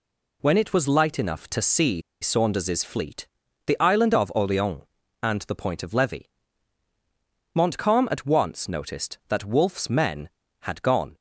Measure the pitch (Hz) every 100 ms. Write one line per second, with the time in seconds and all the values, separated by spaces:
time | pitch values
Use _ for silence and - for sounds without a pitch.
0 | _ _ _ _ 143 185 214 185 139 147
1 | 156 - 98 78 - - - - 156 87
2 | - _ - 117 113 98 90 85 - 113
3 | 76 - - _ _ _ - - 170 208
4 | 226 196 101 110 98 98 101 76 - _
5 | _ _ 113 104 - 101 - - 87 113
6 | 131 76 - _ _ _ _ _ _ _
7 | _ _ _ _ _ 165 175 - 214 226
8 | 262 135 135 151 92 - - 82 71 -
9 | - - _ 104 98 123 190 - - 123
10 | 131 73 76 _ _ _ - 87 127 123
11 | 69 -